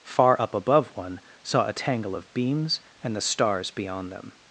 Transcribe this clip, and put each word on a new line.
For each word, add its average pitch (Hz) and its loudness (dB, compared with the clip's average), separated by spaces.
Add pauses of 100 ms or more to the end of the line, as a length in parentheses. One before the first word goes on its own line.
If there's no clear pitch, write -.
Far 127 4
up 113 -2
above 120 4
one 92 -10 (220)
saw 113 2
a 107 -4
tangle 110 -2
of - -10
beams 143 -2 (220)
and 117 -4
the 101 -4
stars 98 0
beyond 95 -6
them. - -14 (180)